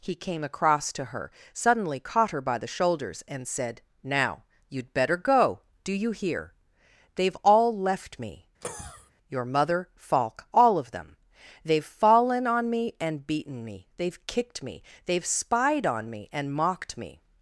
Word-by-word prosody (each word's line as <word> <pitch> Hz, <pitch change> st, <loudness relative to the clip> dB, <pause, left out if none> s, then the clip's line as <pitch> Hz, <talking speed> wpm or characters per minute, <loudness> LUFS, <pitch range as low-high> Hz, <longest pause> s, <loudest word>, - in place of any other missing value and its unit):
He 185 Hz, -, -6 dB
came 175 Hz, -3 st, -7 dB
across 150 Hz, 0 st, +2 dB
to -, -, -7 dB
her, -, -, -10 dB, 0.2 s
suddenly 215 Hz, -, +2 dB
caught 225 Hz, -, +1 dB
her 150 Hz, -4 st, -4 dB
by 130 Hz, -2 st, -2 dB
the 115 Hz, -, -10 dB
shoulders, 175 Hz, +1 st, -2 dB
and 135 Hz, -3 st, -10 dB
said: 120 Hz, -2 st, -5 dB, 0.2 s
"Now, 135 Hz, -5 st, 0 dB, 0.2 s
you'd 130 Hz, -2 st, -10 dB
better 140 Hz, +6 st, +2 dB
go, 250 Hz, +6 st, +4 dB, 0.2 s
do 190 Hz, -, -5 dB
you 210 Hz, +4 st, -1 dB
hear? 205 Hz, -3 st, -5 dB, 0.6 s
They've 185 Hz, 0 st, 0 dB
all 225 Hz, +2 st, +7 dB
left 190 Hz, -1 st, -3 dB
me, 100 Hz, -7 st, -13 dB, 0.8 s
your 125 Hz, -2 st, -5 dB
mother, 150 Hz, +8 st, 0 dB
Falk, 110 Hz, 0 st, -2 dB
all 235 Hz, -5 st, +8 dB
of 120 Hz, -7 st, -7 dB
them. 80 Hz, -4 st, -12 dB, 0.5 s
They've 155 Hz, -1 st, +2 dB
fallen 240 Hz, +6 st, +5 dB
on 235 Hz, 0 st, +1 dB
me 230 Hz, -1 st, -2 dB
and 155 Hz, -4 st, -5 dB
beaten 145 Hz, -6 st, -6 dB
me. 100 Hz, -4 st, -15 dB
They've 175 Hz, -1 st, -6 dB
kicked 240 Hz, 0 st, -4 dB
me. -, -, -12 dB, 0.2 s
They've 175 Hz, -1 st, -1 dB
spied 275 Hz, +5 st, +2 dB
on 110 Hz, -1 st, -1 dB
me 105 Hz, -3 st, -12 dB
and 140 Hz, -1 st, -5 dB
mocked 170 Hz, +4 st, -2 dB
me. -, -, -13 dB
165 Hz, 160 wpm, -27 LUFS, 130-215 Hz, 0.8 s, all